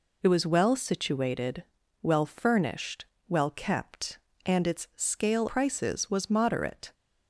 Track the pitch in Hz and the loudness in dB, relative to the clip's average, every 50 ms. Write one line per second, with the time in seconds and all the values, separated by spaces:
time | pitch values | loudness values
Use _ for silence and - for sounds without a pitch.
0 | _ _ _ _ - 190 180 170 156 160 160 170 185 226 262 254 - - - - | _ _ _ _ 2 4 4 4 2 2 4 4 4 4 2 0 0 -4 -4 -4
1 | - - 151 135 135 127 123 - 123 127 127 175 - _ _ _ _ _ _ _ | -2 -4 -2 0 0 -2 -2 -2 -4 -4 -4 -8 -14 _ _ _ _ _ _ _
2 | - 160 160 151 151 - - - - 233 240 214 165 117 - - - - - - | 0 2 2 2 2 -2 -4 -2 2 4 4 4 2 2 -2 -6 -10 -10 -10 -14
3 | - _ _ _ _ _ 175 160 143 151 _ - - - 185 127 - _ - _ | -16 _ _ _ _ _ 0 0 0 0 _ -6 -4 -2 -2 -2 -4 _ -12 _
4 | - - - - _ _ _ _ _ - 185 180 175 170 165 - - _ _ - | -10 -10 -10 -16 _ _ _ _ _ 0 2 2 2 0 -2 -4 -8 _ _ -6
5 | - - - _ - 214 220 226 226 - - 254 269 277 - - - 98 - - | -4 -4 -2 _ 0 0 0 0 -2 0 0 0 0 0 -2 -2 -2 -4 -2 -4
6 | - - 196 196 - - 208 214 233 233 - - 76 - - _ - - _ _ | -4 -4 -4 -4 -2 0 0 2 2 0 0 -2 -4 -6 -8 _ -20 -20 _ _
7 | _ _ _ _ _ | _ _ _ _ _